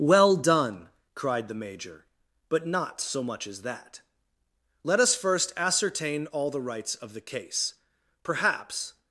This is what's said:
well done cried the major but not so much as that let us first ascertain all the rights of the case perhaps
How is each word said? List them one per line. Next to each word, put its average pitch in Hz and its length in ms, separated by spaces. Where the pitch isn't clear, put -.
well 196 340
done 131 540
cried 120 340
the 107 140
major 92 460
but 160 160
not 165 340
so - 220
much 120 240
as 98 160
that 117 400
let 196 160
us 247 120
first 185 440
ascertain 160 720
all 147 260
the 139 100
rights 117 360
of 107 180
the 113 60
case - 520
perhaps - 720